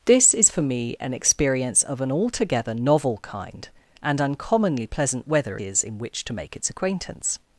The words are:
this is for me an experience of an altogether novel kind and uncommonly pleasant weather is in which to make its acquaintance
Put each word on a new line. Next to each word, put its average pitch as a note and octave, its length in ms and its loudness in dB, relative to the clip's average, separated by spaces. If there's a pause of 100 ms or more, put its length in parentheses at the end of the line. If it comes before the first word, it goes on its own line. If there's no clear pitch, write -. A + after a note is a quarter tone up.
this B3+ 280 8
is - 160 6
for - 120 0
me B2 380 0
an B2+ 140 -4
experience B2+ 720 2
of C3 180 -4
an C3 100 0
altogether D#3+ 640 0
novel B2 480 2
kind - 480 -12 (320)
and C#3+ 180 0
uncommonly C#3+ 680 0
pleasant C3 400 -2
weather C3+ 340 -2
is G2 220 -4
in G#2+ 160 -10
which - 260 -8
to - 80 -8
make E2 240 -8
its - 140 -6
acquaintance - 680 -6 (200)